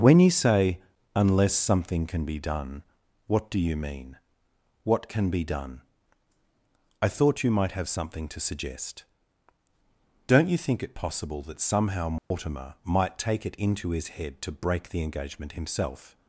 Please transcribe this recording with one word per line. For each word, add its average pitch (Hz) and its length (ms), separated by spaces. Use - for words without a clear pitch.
"When 139 180
you 185 120
say 98 500
'unless 98 380
something 87 540
can 80 180
be 78 160
done,' 73 440
what 107 240
do 101 100
you 82 160
mean? 69 400
What 110 260
can 101 200
be 87 140
done?" 69 380
"I 101 80
thought 143 340
you 123 60
might 98 220
have 87 140
something 80 440
to 80 100
suggest. - 640
Don't 151 220
you 175 80
think 131 260
it - 120
possible 76 480
that 76 180
somehow 98 480
Mortimer 80 760
might 92 360
take 110 260
it - 120
into 101 340
his 82 260
head 73 240
to - 200
break 87 280
the 87 140
engagement 73 500
himself?" 78 640